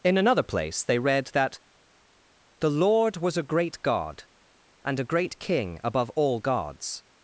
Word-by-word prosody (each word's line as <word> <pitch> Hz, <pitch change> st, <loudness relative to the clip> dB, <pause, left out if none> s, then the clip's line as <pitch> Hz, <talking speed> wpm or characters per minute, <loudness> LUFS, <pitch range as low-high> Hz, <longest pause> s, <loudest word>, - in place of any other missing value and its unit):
In 180 Hz, +1 st, +5 dB
another 235 Hz, +7 st, +5 dB
place 80 Hz, +1 st, -2 dB
they -, -, +2 dB
read 135 Hz, +1 st, +2 dB
that 135 Hz, -2 st, 0 dB, 1.0 s
"The 155 Hz, -, +2 dB
Lord 210 Hz, +7 st, +3 dB
was 175 Hz, +1 st, -1 dB
a 170 Hz, -, 0 dB
great 165 Hz, +2 st, -1 dB
God, -, -, -2 dB, 0.6 s
and 135 Hz, -1 st, -2 dB
a -, -, 0 dB
great 170 Hz, +7 st, -1 dB
King 105 Hz, -, -2 dB
above 120 Hz, -1 st, 0 dB
all 140 Hz, -6 st, +1 dB
gods." -, -, -3 dB
150 Hz, 160 wpm, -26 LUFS, 130-180 Hz, 1.0 s, In